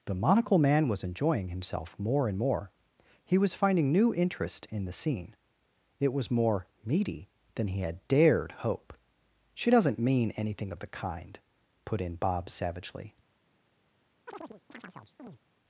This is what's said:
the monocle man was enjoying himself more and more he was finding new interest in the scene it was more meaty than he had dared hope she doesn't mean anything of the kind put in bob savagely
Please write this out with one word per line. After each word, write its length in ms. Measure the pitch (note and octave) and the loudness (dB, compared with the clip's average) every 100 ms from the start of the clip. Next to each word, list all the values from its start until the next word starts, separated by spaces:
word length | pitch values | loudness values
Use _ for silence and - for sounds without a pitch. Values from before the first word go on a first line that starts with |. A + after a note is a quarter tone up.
the 100 | - | -4
monocle 420 | F#2 A#2 G#3 A#3 F#3 | 0 4 4 4 4
man 300 | C#3 D3 D3 | 6 4 2
was 160 | G2+ | 0
enjoying 460 | F#2 F2+ D3+ B2+ F#2 | -4 -2 0 0 -4
himself 480 | F2 - E2+ E2 - | -6 -6 -6 -8 -6
more 280 | G#2 C#3+ A#2+ | -2 0 0
and 100 | F#2+ | 0
more 340 | C3 F2+ F#2+ _ _ _ _ _ | 0 -2 -4 _ _ _ _ _
he 140 | _ F#3 | _ 2
was 160 | G3 | 2
finding 380 | - G3 F#3 C#3 | 2 2 4 4
new 220 | E3+ A#3 | 4 4
interest 520 | - F3+ - F2 - - | 2 -2 0 -6 -6 -8
in 140 | G#2+ | -6
the 80 | F#2+ | -4
scene 420 | - D#3 A2 E2+ - _ _ _ _ _ _ | -4 -2 -4 -6 -18 _ _ _ _ _ _
it 120 | C#3 | -2
was 200 | C3+ A#2+ | 0 0
more 360 | A#2+ A#2 G2+ - _ | 2 2 0 -4 _
meaty 460 | A2 D#3+ D#3+ D#2 - _ _ | -2 -2 -2 -6 -14 _ _
than 140 | - G2 | -4 -2
he 140 | F#2+ | -2
had 260 | F2 E2 _ | -4 -6 _
dared 460 | C3+ D#3+ G2 D#2 - | 6 6 6 0 -4
hope 340 | A2+ F#2+ _ - _ _ _ _ _ | -4 -4 _ -20 _ _ _ _ _
she 160 | - A#3+ | -4 4
doesn't 300 | A#3+ E3 A2 | 4 4 2
mean 320 | A#2+ C3 A2+ | 2 2 0
anything 400 | - G#2+ G#2 G2 | -2 -4 -4 -8
of 80 | F2 | -8
the 80 | - | -12
kind 500 | - F#2+ E2 F2 - _ _ _ _ | -8 -8 -8 -12 -20 _ _ _ _
put 160 | - G#2+ | -6 -4
in 140 | F2+ | -4
bob 340 | F2 F#2+ F2+ E2+ | -2 -2 -2 -4
savagely 680 | - F2+ F2 - G2+ G2+ _ _ _ _ _ _ _ _ _ _ _ - - D#4+ G3 _ - F#3 - G#2+ _ B3 C3+ _ _ | -6 -6 -6 -12 -14 -14 _ _ _ _ _ _ _ _ _ _ _ -20 -16 -16 -20 _ -20 -18 -20 -20 _ -20 -20 _ _